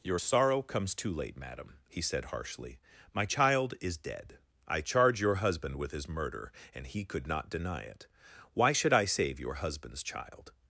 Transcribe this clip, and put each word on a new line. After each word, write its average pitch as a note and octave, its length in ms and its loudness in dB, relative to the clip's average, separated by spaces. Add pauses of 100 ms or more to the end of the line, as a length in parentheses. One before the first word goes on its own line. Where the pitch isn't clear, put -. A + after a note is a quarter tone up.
"Your F2+ 160 2
sorrow C3+ 460 4
comes G2 320 -2
too G2 180 -4
late, D2 240 -4
madam," B1+ 420 -12 (100)
he F2 120 -6
said C#2+ 260 -2
harshly. A#1+ 540 -8 (340)
"My G#2 120 0
child C3+ 540 2
is F2 180 -2
dead. A1 420 -10 (280)
I E2 140 0
charge B2 400 4
your G#2 140 4
husband D#2+ 400 0
with C#2+ 160 -4
his D2 160 -6
murder, D2+ 440 -6 (220)
and B1+ 140 -10
he G2 180 -6
could C#2+ 220 -6
not D#2 220 -4
deny E2 320 -4
it. - 260 -16 (460)
Why B2 180 6
should D3 220 4
I G#2+ 120 8
save C#2 340 0
your B1+ 160 -4
husband's C#2+ 480 -6
child?" - 480 -12 (180)